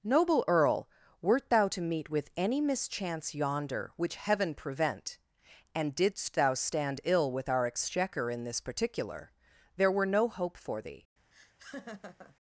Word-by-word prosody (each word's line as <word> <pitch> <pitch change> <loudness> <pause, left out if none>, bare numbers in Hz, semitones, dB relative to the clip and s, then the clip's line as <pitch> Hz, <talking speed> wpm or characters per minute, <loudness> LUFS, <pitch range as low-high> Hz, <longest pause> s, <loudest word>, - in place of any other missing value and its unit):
Noble 320 - +4
Earl, - - +4 0.3
wert 260 +2 +2
thou 220 -4 +7
to 190 -2 -3
meet 165 -3 -3
with 150 -1 -2
any 220 +11 +1
mischance 195 - -2
yonder, 145 -1 -2
which 170 0 -2
heaven 200 -6 0
prevent! 150 +2 -3 0.6
and 155 -3 -1
didst 195 +7 0
thou 135 -2 +5
stand 140 +1 -1
ill 170 -5 +3
with 130 +1 -5
our 130 -1 +3
exchequer 170 +3 -1
in 120 0 -6
this 120 -1 -3
particular, 240 - -5 0.4
there 190 0 +5
were 195 +1 +2
no 210 +4 +3
hope 180 -4 -5
for - - -7
thee - - -15
170 Hz, 145 wpm, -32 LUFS, 145-205 Hz, 0.6 s, thou